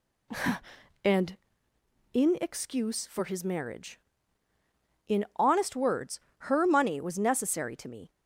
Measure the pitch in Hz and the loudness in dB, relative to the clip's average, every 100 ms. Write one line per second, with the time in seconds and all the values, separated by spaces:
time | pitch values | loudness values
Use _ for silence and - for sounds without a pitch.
0 | _ _ _ 226 - 214 - - _ _ | _ _ _ -4 -2 -2 -8 -20 _ _
1 | 202 196 180 190 _ _ _ _ _ _ | 4 4 2 -6 _ _ _ _ _ _
2 | _ 247 302 359 - - - 262 220 - | _ 2 2 2 -2 -6 -4 -2 -2 -4
3 | - - 180 190 185 180 123 - - - | -6 -6 -4 -4 -2 -4 -4 -10 -14 -20
4 | _ _ _ _ _ _ _ _ _ _ | _ _ _ _ _ _ _ _ _ _
5 | - 202 - - 240 349 392 254 262 143 | -2 -2 0 2 4 4 0 -2 0 -2
6 | - - _ _ - 285 359 285 247 143 | -6 -14 _ _ 0 2 4 4 4 -2
7 | 170 175 214 262 202 165 123 113 127 117 | -6 0 0 0 -2 -4 -4 -8 -14 -14
8 | 107 _ | -18 _